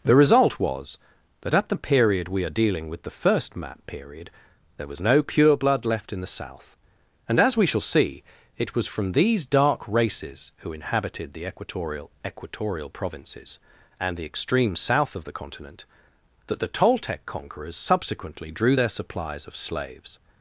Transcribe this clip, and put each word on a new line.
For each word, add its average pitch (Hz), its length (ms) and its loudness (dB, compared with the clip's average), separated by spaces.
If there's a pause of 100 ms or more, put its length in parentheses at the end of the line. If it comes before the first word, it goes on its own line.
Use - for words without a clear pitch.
The 117 120 6
result 151 440 6
was 69 380 -4 (440)
that 78 120 -2
at - 160 2
the 208 60 0
period 107 520 2
we 92 160 -2
are 80 160 -2
dealing 90 300 0
with 80 140 -8
the - 140 -12
first 190 380 0
map 69 300 -10
period 73 460 -12 (460)
there 76 100 -8
was 73 120 -10
no 120 220 6
pure 151 340 4
blood 135 300 0
left 113 260 -2
in 92 100 -4
the 92 120 -6
south, - 420 -12 (540)
and 117 100 4
as 240 160 4
we 208 120 4
shall - 180 0
see 92 380 2 (340)
it - 160 -4
was 120 140 0
from 98 240 -2
these 185 340 2
dark 139 460 2
races 104 720 -2
who 87 120 -8
inhabited 78 640 -4
the 80 120 -10
equatorial 80 680 -8 (140)
equatorial 90 640 -6
provinces, - 720 -8 (400)
and 92 160 -2
the 85 100 -6
extreme 113 520 0
south 131 400 0
of 85 80 -8
the - 120 -12
continent, 71 480 -14 (640)
that - 140 -4
the - 80 -4
Toltec - 560 2
conquerors 76 520 -10
subsequently - 760 -2
drew 123 240 4
their 123 160 2
supplies 76 560 -6
of - 100 -12
slaves. - 640 -6 (220)